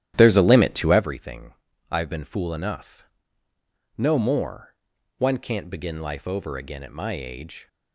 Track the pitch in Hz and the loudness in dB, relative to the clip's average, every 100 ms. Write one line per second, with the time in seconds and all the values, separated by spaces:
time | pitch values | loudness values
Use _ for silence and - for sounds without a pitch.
0 | _ - 117 101 92 127 82 - 78 95 | _ 6 8 8 6 6 6 0 2 2
1 | 78 65 - 58 57 _ _ _ _ 85 | 2 -10 -12 -14 -18 _ _ _ _ -6
2 | 78 80 76 104 87 80 95 90 - _ | -6 -8 -8 -6 -6 -6 -6 -8 -14 _
3 | _ _ _ _ _ _ _ _ _ - | _ _ _ _ _ _ _ _ _ -4
4 | 131 160 110 139 73 110 - _ _ _ | 0 2 0 0 -4 -10 -20 _ _ _
5 | _ _ 131 127 - 110 82 85 85 80 | _ _ -2 -2 -4 -6 -6 -8 -8 -6
6 | 78 73 - 98 78 67 69 71 65 73 | -8 -8 -6 -6 -6 -10 -10 -12 -12 -10
7 | 107 82 64 62 78 - - _ _ | -8 -8 -10 -12 -14 -16 -20 _ _